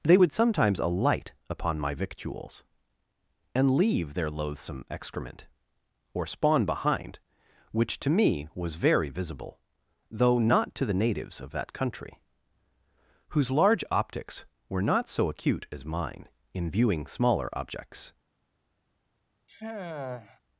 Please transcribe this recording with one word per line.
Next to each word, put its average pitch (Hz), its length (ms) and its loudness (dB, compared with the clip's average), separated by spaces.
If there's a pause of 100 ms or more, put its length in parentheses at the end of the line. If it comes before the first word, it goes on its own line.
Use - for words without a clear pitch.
They 170 140 8
would 185 160 6
sometimes 139 480 2
alight 90 540 0 (160)
upon 82 300 -2
my 73 140 -2
victuals, - 680 -8 (880)
and 131 220 4
leave 131 400 2
their 80 160 0
loathsome 76 580 -4
excrement, - 580 -8 (680)
or - 120 -2
spawn 151 400 2
behind, - 540 -2 (540)
which 113 280 0
to - 80 0
me 139 460 2
was 85 200 -4
very 101 340 2
visible, 69 500 -8 (500)
though 123 300 4
not 120 360 2
to 139 100 -2
the 107 80 0
natives 92 480 -2
of 67 100 -12
that - 220 -6
country, - 480 -6 (1080)
whose 135 220 0
large 185 400 4
optics - 540 -4 (240)
were 95 140 0
not 190 260 0
so 92 200 2
acute - 420 -2
as 67 140 -10
mine, 80 440 -4 (240)
in 85 180 -2
viewing 92 340 2
smaller 95 480 0
objects. - 600 -10 (2500)